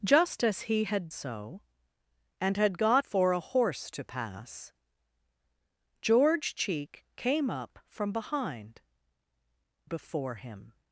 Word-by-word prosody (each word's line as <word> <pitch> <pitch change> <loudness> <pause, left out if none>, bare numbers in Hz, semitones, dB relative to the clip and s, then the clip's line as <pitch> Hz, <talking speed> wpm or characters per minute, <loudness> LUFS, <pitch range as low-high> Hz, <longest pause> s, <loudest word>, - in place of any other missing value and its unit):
Just 295 - +5
as 220 -4 +2
he 220 -1 +1
had 195 -5 -2
so, 115 -9 -8 0.8
and 195 +2 +1
had 205 -4 +2
got 240 +7 +5
for 185 -8 +2
a 180 - +1
horse 240 - 0
to 140 - -8
pass, 115 -3 -9 1.3
George 295 +8 +4
Cheek 150 -7 -3
came 270 +1 +1
up - - -8
from 205 -2 -4
behind, 185 - -5 1.0
before 150 -6 -5
him. 110 -2 -14
195 Hz, 115 wpm, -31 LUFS, -, 1.3 s, Just